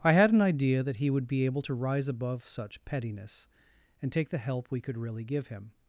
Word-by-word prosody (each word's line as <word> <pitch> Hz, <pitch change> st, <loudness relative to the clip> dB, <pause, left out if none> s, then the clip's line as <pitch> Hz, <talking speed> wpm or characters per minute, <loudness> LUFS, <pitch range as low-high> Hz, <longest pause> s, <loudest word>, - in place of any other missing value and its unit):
I 165 Hz, -1 st, +8 dB
had 205 Hz, +5 st, +9 dB
an 225 Hz, -2 st, +8 dB
idea 135 Hz, -9 st, +4 dB
that 135 Hz, -3 st, -3 dB
he 145 Hz, +1 st, +1 dB
would 135 Hz, -2 st, +1 dB
be 130 Hz, 0 st, +1 dB
able 130 Hz, +2 st, 0 dB
to 135 Hz, -, -4 dB
rise 135 Hz, +2 st, -1 dB
above 125 Hz, -2 st, -4 dB
such 105 Hz, -4 st, -10 dB
pettiness 110 Hz, -7 st, -7 dB, 0.5 s
and 135 Hz, -, -3 dB
take 160 Hz, -2 st, 0 dB
the 175 Hz, -, -2 dB
help 125 Hz, -1 st, -4 dB
we 130 Hz, -, -2 dB
could 135 Hz, +1 st, -7 dB
really 115 Hz, -1 st, -6 dB
give 140 Hz, +2 st, -3 dB
him." 110 Hz, -2 st, -13 dB
130 Hz, 235 wpm, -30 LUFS, 120-140 Hz, 0.5 s, had